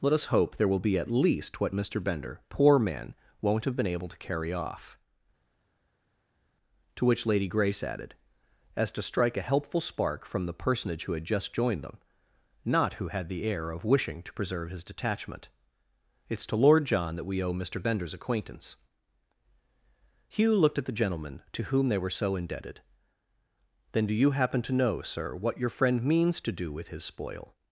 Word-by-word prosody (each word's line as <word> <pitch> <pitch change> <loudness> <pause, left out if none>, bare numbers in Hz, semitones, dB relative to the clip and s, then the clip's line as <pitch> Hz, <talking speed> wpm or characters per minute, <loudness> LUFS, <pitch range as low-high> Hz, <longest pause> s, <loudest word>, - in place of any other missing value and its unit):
"Let 140 +2 +3
us 155 - +3
hope - - +2
there 105 - +3
will 95 0 +2
be 95 0 +2
at 90 - -3
least 120 - +2
what - - 0
Mister 100 +2 -2
Bender, 90 -7 -4
poor 145 0 +7
man, 105 -6 -2 0.3
won't 105 +2 +1
have 135 -3 0
been 90 -7 0
able 90 0 -6
to 85 - -15
carry 80 -1 -4
off." 90 -3 -7 2.0
To - - 0
which 120 -1 +4
Lady 100 -3 +2
Grace 100 +1 +1
added, - - -7 0.6
as - - +1
to - - -5
strike 120 -1 +2
a - - -3
helpful 145 +4 +1
spark - - -2
from 90 - -3
the 85 - -4
personage 90 -6 -1
who - - -3
had 80 -1 -4
just 100 +4 -2
joined 115 - 0
them, - - -13 0.7
not - - +3
who - - -5
had 95 -5 -5
the 95 +2 -5
air 85 -7 -2
of 80 +4 -8
wishing 105 - +2
to - - -13
preserve 90 -4 -4
his 90 -2 -8
detachment: - - -5 0.8
"It's - - -1
to - - -1
Lord 150 +5 +8
John 85 -10 0
that 85 - -6
we 95 0 -2
owe 90 -1 -1
Mister 90 0 -4
Bender's 105 -8 -1
acquaintance." 115 -4 -4 1.5
Hugh 220 0 +3
looked 150 -5 +5
at 135 - -2
the 110 - -4
gentleman 80 - -2
to - - -3
whom 135 0 +2
they 105 -5 +2
were 95 0 -3
so 100 0 0
indebted. 90 -2 -7 1.1
"Then 110 -1 +2
do 105 - 0
you 135 +6 +5
happen 130 -2 +2
to 130 - -4
know, 130 -5 +2
sir, - - -4
what 115 +7 -2
your 120 -1 0
friend 125 0 +2
means 165 +4 +3
to - - -2
do 85 -4 -6
with 80 +3 -8
his - - -3
spoil?" - - -8
105 Hz, 190 wpm, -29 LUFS, 90-125 Hz, 2.0 s, Lord